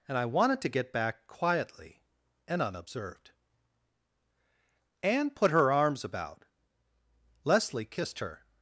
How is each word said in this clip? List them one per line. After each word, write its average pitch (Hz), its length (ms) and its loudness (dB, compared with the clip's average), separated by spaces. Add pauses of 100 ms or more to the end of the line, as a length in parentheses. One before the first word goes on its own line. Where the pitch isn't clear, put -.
And 135 100 -4
I 123 80 0
wanted 226 360 2
to 160 80 -4
get 127 220 -2
back 113 360 -2
quietly 160 760 -4 (440)
and 175 140 -2
unobserved." 95 720 -8 (1700)
Anne 285 280 0
put 190 200 2
her 151 200 6
arms 143 320 2
about 85 420 -8 (1000)
Leslie 143 400 0
kissed - 340 -8
her. 82 260 -8 (180)